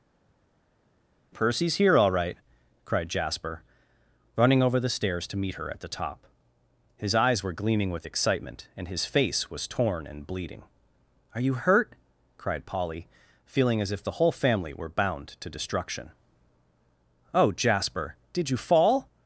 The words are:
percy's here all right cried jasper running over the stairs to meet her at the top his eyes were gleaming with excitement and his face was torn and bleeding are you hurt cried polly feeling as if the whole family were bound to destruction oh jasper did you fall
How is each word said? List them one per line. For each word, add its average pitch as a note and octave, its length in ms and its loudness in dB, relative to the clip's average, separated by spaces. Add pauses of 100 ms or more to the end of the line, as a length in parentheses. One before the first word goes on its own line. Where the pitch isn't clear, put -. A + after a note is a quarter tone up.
(1300)
percy's A#2+ 420 0
here F#3+ 220 6
all G2+ 140 6
right F2 260 -2 (480)
cried E2+ 240 -2
jasper E2 540 -4 (720)
running C3 260 6
over B2+ 180 2
the A#2+ 100 -2
stairs F2+ 380 -2
to G2+ 100 -6
meet F#2+ 180 -4
her D#2 160 -8
at - 80 -10
the F2 80 -10
top - 400 -10 (680)
his G#2 200 -2
eyes A#2 280 2
were F#2 100 -2
gleaming G#2 360 0
with E2 180 -6
excitement D#2 720 -4
and F2 120 -8
his F2 180 -6
face - 440 -2
was - 180 -8
torn F2+ 380 -2
and D2 220 -12
bleeding F#2 360 -8 (720)
are A#2 80 -4
you C3 120 0
hurt F#3+ 420 2 (420)
cried D#2+ 280 -4
polly E2+ 420 -4 (380)
feeling A#2+ 340 2
as G2+ 120 -2
if G2+ 120 -6
the - 140 -6
whole E3 140 4
family F#2+ 420 0
were D#2+ 160 -8
bound F2 400 -2 (100)
to - 100 -12
destruction - 600 -6 (1200)
oh D3+ 180 4
jasper F#2 680 0 (160)
did D#3+ 160 -2
you B2+ 80 0
fall G3 520 4 (160)